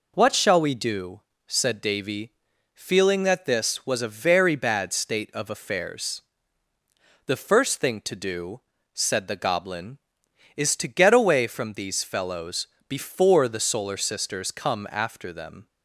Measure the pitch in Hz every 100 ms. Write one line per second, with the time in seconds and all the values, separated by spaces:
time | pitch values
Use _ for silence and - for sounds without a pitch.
0 | _ - 247 - 214 180 151 123 120 101
1 | 90 95 _ _ _ - 131 107 107 101
2 | 98 104 110 _ _ _ _ _ - 185
3 | 190 196 190 185 - 117 - - - 123
4 | 117 107 165 180 185 147 120 107 92 -
5 | - 110 107 107 107 104 - 95 87 85
6 | - - _ _ _ _ _ _ _ _
7 | _ _ - 131 - 214 269 - 139 107
8 | - 101 95 87 87 117 _ _ _ -
9 | - 113 95 101 98 90 95 90 95 139
10 | _ _ _ _ _ - 147 - 147 143
11 | 185 247 208 143 117 - 110 104 98 -
12 | - 104 92 90 85 - - _ _ 135
13 | - - 190 175 123 110 - 117 101 98
14 | - 104 - 98 92 - 151 110 101 104
15 | 113 - 92 82 80 85 101 _